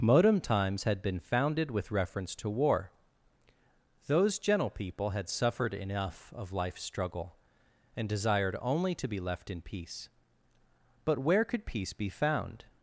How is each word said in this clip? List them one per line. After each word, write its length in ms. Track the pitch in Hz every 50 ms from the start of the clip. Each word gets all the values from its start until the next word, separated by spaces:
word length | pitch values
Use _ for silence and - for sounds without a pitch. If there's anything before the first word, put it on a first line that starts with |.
| 110
Modem 380 | 107 123 156 185 220 214 185
Times 440 | - - 117 101 98 95 98 95 -
had 180 | 113 104 95 -
been 160 | 101 92 87
founded 500 | - - 127 123 135 151 156 156 160 147
with 220 | 113 101 - -
reference 420 | 107 98 92 - - 98 95 - -
to 120 | - - 107
war. 420 | 104 117 143 151 113 85 90 90 _ _ _ _ _ _ _ _ _ _ _ - _ _ _ _ _ _ _ _ _ _ _
Those 320 | - 143 170 196 214 196 -
gentle 320 | - 202 208 196 143 101
people 400 | - - 104 90 - - 101 104
had 180 | 92 104 92 -
suffered 460 | - - 127 120 - - 123 110 101
enough 580 | 92 95 95 98 101 98 92 85 - - - -
of 160 | - 101 87
life's 300 | 95 95 90 92 - -
struggle, 540 | - - - - 92 87 - 87 82 85 - _ _ _ _ _ _ _ _ _ _ _ -
and 140 | 120 113 101
desired 480 | 107 101 98 113 104 101 98 95 92 - -
only 320 | 120 139 165 180 185 175
to 120 | - -
be 120 | 117 104 95
left 320 | 90 90 90 - - -
in 100 | 92 87
peace. 480 | - - - 92 85 - - - - - _ _ _ _ _ _ _ _ _ _ _ _ _ _ _ _ _ _
But 160 | _ 156 151 117
where 240 | 135 147 185 208
could 220 | 226 - - 220 -
peace 280 | - - 107 95 -
be 160 | - - 107 95
found 540 | - - 151 151 156 120 90 90 90 113 - - _ _